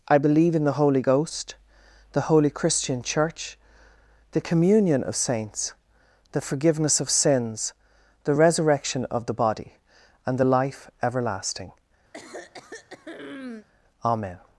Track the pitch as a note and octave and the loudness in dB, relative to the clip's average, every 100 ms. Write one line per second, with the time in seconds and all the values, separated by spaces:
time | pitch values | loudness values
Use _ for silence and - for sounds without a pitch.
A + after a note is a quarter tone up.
0 | - D3 D3 D3+ E3+ D#3+ D3 C3+ D3 C3+ | 4 4 6 4 4 2 0 2 2 2
1 | B2+ C3+ D#3+ - - - _ _ _ _ | 2 2 0 -8 -14 -16 _ _ _ _
2 | _ D3 C3+ D#3+ D3 - E3+ - - B2+ | _ -4 2 4 4 0 -2 -2 -4 -6
3 | - D#3 D#3+ - - - _ _ - _ | -4 -2 -2 -4 -16 -16 _ _ -20 _
4 | _ _ _ D#3 - E3 F3 A3 F#3+ C3+ | _ _ _ -6 0 2 4 4 4 0
5 | - - - A#2 G#2+ - - - _ _ | -2 -4 -4 -4 -6 -10 -10 -12 _ _
6 | _ _ _ D#3 - C#3 E3 D#3 D3+ - | _ _ _ -8 -4 0 0 2 0 0
7 | C3+ - D#3+ C3 A#2 A2 - _ _ _ | 0 0 2 2 0 -6 -10 _ _ _
8 | _ _ - C#3+ E3 E3+ D#3 C#3 - C3+ | _ _ -2 4 4 4 2 2 0 -6
9 | A#2+ A#2+ A#2 A#2 A2+ G#2+ - _ _ _ | -4 -4 -6 -2 -2 -2 -12 _ _ _
10 | _ _ - B2+ C3 B2+ C3+ - - _ | _ _ -6 0 2 2 0 -8 -20 _
11 | B2 B2+ A#2+ G2 - - F2+ _ _ _ | -4 -2 -4 -6 -8 -10 -14 _ _ _
12 | _ - - - - - - - _ - | _ -20 -16 -18 -18 -20 -20 -20 _ -20
13 | D4+ D#4 C#4 C#4 B3+ A3 _ _ _ _ | -18 -18 -16 -14 -14 -16 _ _ _ _
14 | A#2 A#2 G2 F2 _ | -2 -2 -4 -12 _